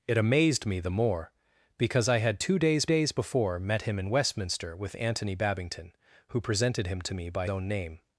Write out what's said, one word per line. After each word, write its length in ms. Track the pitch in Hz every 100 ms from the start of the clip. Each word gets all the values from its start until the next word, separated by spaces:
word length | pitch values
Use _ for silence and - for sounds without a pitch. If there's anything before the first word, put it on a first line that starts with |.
| -
It 100 | 113
amazed 480 | 110 139 160 131
me 140 | 110 92
the 120 | 90
more, 400 | 95 117 87 82 _ _ _ _ -
because 320 | 120 131 113
I 80 | 120
had 240 | 117 104
two 180 | - 190
days 280 | 160 156
days 280 | - 160 151
before 480 | - - 131 101 90
met 240 | 95 107
him 160 | - 101
in 100 | 95
Westminster 680 | 131 - - 90 - 87 85
with 200 | 101 -
Antony 380 | 113 113 104 95
Babington, 560 | 104 95 87 - 85 _ _ - _
who 120 | 123
presented 460 | 113 104 123 117 95
him 140 | 92
to 120 | -
me 160 | 95 85
by 180 | 92 92
own 200 | 98 95
name." 320 | 104 85 80 _